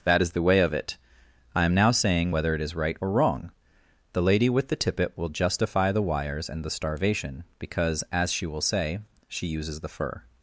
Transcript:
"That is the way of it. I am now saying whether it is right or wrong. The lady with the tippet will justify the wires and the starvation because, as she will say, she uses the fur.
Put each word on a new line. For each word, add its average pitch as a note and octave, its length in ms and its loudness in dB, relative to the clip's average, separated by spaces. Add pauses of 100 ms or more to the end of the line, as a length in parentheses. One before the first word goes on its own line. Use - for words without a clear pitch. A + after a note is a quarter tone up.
"That F2 180 4
is F2 100 2
the F2 100 -2
way F#2 180 6
of E2 140 4
it. - 240 -4 (560)
I F2 120 2
am E2+ 80 4
now G#2 180 6
saying F2 420 0
whether D#2+ 240 2
it D2+ 60 -2
is D#2 140 -4
right D#2+ 260 -2
or F#2+ 100 -2
wrong. G#2+ 400 0 (640)
The F2+ 100 0
lady G#2 260 4
with C3 200 0
the D3+ 80 -2
tippet - 400 -2
will E2 120 -4
justify F#2+ 640 0
the G#2 100 0
wires D2 460 -4
and D#2 160 -8
the D#2 60 -6
starvation D#2 760 -4 (140)
because, E2 520 -2
as F2+ 220 0
she - 140 -4
will D#2 140 -6
say, F2+ 400 -2 (280)
she - 180 -8
uses D#2 340 -4
the D2+ 80 -8
fur. D#2+ 340 -6 (200)